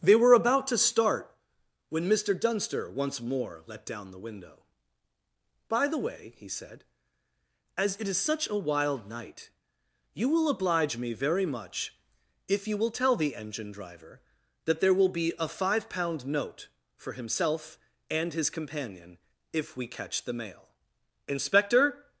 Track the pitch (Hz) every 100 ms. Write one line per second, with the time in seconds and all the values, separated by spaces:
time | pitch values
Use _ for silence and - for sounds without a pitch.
0 | 160 226 247 240 240 269 262 240 - -
1 | 226 120 - _ _ _ _ _ _ 160
2 | 175 208 - 180 233 220 - 131 90 107
3 | 139 - 117 131 107 82 82 117 - 107
4 | 95 92 110 107 85 - _ _ _ _
5 | _ _ _ _ _ _ _ 226 277 302
6 | 151 78 98 - 98 - 85 110 _ _
7 | _ _ _ _ _ _ _ - 202 190
8 | 196 185 - 311 - 208 151 147 147 135
9 | 101 117 107 - - _ _ _ _ _
10 | _ 147 254 330 320 208 185 165 156 120
11 | 120 107 139 185 185 123 92 - - _
12 | _ _ _ _ - 202 214 208 226 226
13 | 262 220 151 110 107 107 107 101 90 87
14 | 80 120 _ _ _ _ - 160 190 190
15 | 190 170 165 - 160 - 185 220 - 185
16 | 175 160 127 147 98 - - _ _ _
17 | 139 123 117 - 165 160 - - _ _
18 | _ 160 170 160 151 170 151 151 120 90
19 | 85 87 _ _ _ 160 - - 120 -
20 | 95 - - 120 110 - - _ _ _
21 | _ _ - 139 - 196 202 240 285 -
22 | _ _